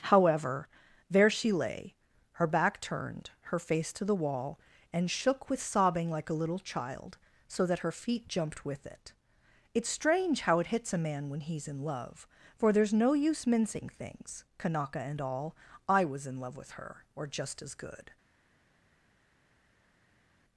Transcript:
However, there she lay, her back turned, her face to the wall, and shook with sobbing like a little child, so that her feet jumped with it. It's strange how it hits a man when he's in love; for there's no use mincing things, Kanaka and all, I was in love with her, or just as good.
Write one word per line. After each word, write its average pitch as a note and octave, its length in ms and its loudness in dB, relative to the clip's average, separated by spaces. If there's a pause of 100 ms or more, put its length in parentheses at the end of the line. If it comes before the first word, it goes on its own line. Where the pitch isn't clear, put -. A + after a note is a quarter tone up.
However, D#3 640 4 (420)
there G3 200 8
she G#3+ 220 0
lay, B2 440 -4 (380)
her E3+ 140 2
back E3+ 340 2
turned, - 480 -8 (140)
her - 160 -2
face D#3+ 340 -2
to - 120 -6
the G3+ 100 2
wall, C#3 440 -4 (320)
and F3 180 0
shook - 400 0
with C4+ 120 -2
sobbing F3 480 2
like D#3 200 -6
a D#3 100 -2
little E3 200 -2
child, - 580 -8 (300)
so - 180 0
that F3 140 0
her E3+ 120 -2
feet A#3 360 -6
jumped D#3+ 380 -4
with C#3+ 200 -8
it. - 280 -18 (600)
It's A#3 160 0
strange E4+ 520 2
how E3+ 180 4
it E3+ 80 0
hits - 240 -2
a F#3+ 60 0
man D3 320 -4
when D3 120 -6
he's D3+ 260 -6
in C#3 160 -8
love; C3+ 440 -8 (300)
for G#3+ 160 6
there's G#3 200 4
no A3+ 200 6
use D4+ 320 0
mincing A3+ 440 0
things, - 540 -14 (140)
Kanaka D#3 420 -2
and C#3+ 220 -6
all, C3+ 340 -6 (320)
I G3 180 6
was C#3 200 -6
in C3 140 -8
love B2+ 180 -10
with - 140 -16
her, - 340 -14 (100)
or D3+ 120 -6
just - 340 -6
as C#3 140 -12
good. - 360 -14 (2500)